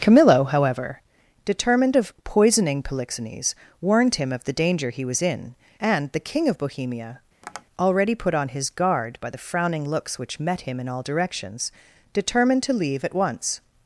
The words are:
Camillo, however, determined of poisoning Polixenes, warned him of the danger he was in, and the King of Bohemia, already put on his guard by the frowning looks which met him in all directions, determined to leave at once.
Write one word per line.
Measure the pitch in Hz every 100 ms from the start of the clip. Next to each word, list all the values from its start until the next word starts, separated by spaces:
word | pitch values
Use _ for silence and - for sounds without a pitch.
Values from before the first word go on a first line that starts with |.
Camillo, | - 247 294 131
however, | 135 147 139 127 127 123 _ _ _ _
determined | - 196 240 247 262
of | 262 196 _
poisoning | - 208 214 220 165 139
Polixenes, | - 135 127 - 110 117 123 - - _
warned | 180 220 247
him | - 131
of | 127 -
the |
danger | 139 165 175 127
he | 120
was | 127 123
in, | 175 143 120 123 _ _
and | 208 180 143
the | 156
King | - 294 311
of | 175
Bohemia, | 139 - 127 120 113 123 _ _ - - _ -
already | 185 185 202
put | 226 -
on | 160 139
his | 135 135
guard | - 180 151 113 123
by | 117
the | 127
frowning | - 175 175 160 143
looks | 156 - -
which | 123 -
met | 156 180
him | - 127
in | 127
all | 127
directions, | 127 151 180 - 95 113 - - _ _ _
determined | 202 196 240 247 262
to | 254
leave | 247 156 135
at | -
once. | 180 185 117 - - _ _